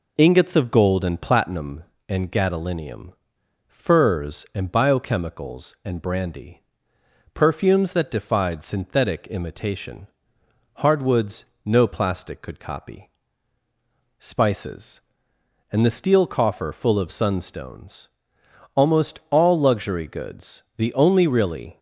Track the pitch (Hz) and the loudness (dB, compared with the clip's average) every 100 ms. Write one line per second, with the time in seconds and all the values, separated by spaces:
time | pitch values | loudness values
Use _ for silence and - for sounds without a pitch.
0 | _ - 160 180 175 160 123 123 101 95 | _ 4 6 6 4 0 4 4 4 4
1 | 90 85 - 120 - 87 71 76 - _ | 0 -4 0 0 0 -6 -8 -12 -16 _
2 | - 95 90 110 95 85 87 85 73 55 | -6 -4 -2 -2 -2 -2 -6 -6 -8 -14
3 | 53 _ _ _ _ _ _ _ - 170 | -18 _ _ _ _ _ _ _ 2 4
4 | 127 82 73 - - 104 92 113 135 131 | 4 2 -4 -10 -10 -6 -2 0 2 0
5 | - 104 85 - 67 64 - - 101 87 | 0 -4 -4 -10 -12 -12 -16 -14 -10 -6
6 | 90 92 92 - 67 87 _ _ _ _ | -4 -4 -4 -10 -16 -20 _ _ _ _
7 | _ _ _ - 156 151 190 190 190 175 | _ _ _ 0 0 2 2 2 2 -2
8 | 151 107 - 104 92 80 - 98 90 139 | -2 -6 -2 0 0 -4 -6 -6 -2 -2
9 | 117 80 - 95 85 - 107 98 - 57 | 0 -4 -8 -8 -8 -6 -6 -6 -10 -16
10 | 98 _ _ _ _ _ _ - 147 156 | -20 _ _ _ _ _ _ -2 0 0
11 | 131 120 104 - _ _ - 117 120 - | 2 2 0 -8 _ _ 0 2 2 0
12 | 95 87 - 73 - 76 - 71 - - | -4 -4 -10 -14 -14 -14 -10 -10 -12 -20
13 | - _ _ _ _ _ _ _ _ _ | -20 _ _ _ _ _ _ _ _ _
14 | _ _ - - 107 98 - 50 - - | _ _ -10 0 0 0 -8 -12 -16 -20
15 | _ _ _ _ _ _ _ 107 117 - | _ _ _ _ _ _ _ 2 2 2
16 | 185 190 175 - 110 - 80 - 117 104 | 2 4 2 0 0 0 -8 -2 0 0
17 | 87 - 104 95 - - 65 52 90 - | -2 -2 -2 -2 -6 -12 -14 -16 -20 -20
18 | - _ _ _ _ _ - - 147 160 | -20 _ _ _ _ _ -6 0 4 2
19 | 151 - _ 147 175 175 139 113 101 90 | 0 -8 _ 2 4 4 2 2 -2 -4
20 | 78 - 57 50 - - _ - 113 131 | -6 -8 -10 -12 -18 -18 _ -4 -2 2
21 | 165 190 170 123 95 76 58 - | 4 4 4 2 0 -4 -12 -16